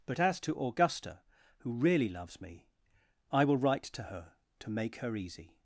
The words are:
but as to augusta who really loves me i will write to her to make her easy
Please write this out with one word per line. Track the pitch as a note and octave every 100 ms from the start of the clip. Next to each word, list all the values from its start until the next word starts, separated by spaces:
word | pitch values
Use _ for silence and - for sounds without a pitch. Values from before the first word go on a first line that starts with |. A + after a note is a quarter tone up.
but | - C3
as | F3+ F3
to | - D#3 C3
augusta | A#2 E3+ - - - _ _ _ _
who | A#2+
really | A#2+ D3+ F3 A2
loves | F2 F2 -
me | F2+ E2+ _ _ _ _ _ _ _
i | C#3
will | C#3+ C#3
write | C3+ C#3
to | - -
her | G#2+ F#2 D#2+ _ _ _
to | A#2+
make | A2 A2 -
her | B2
easy | G#2+ F2+ - E2 _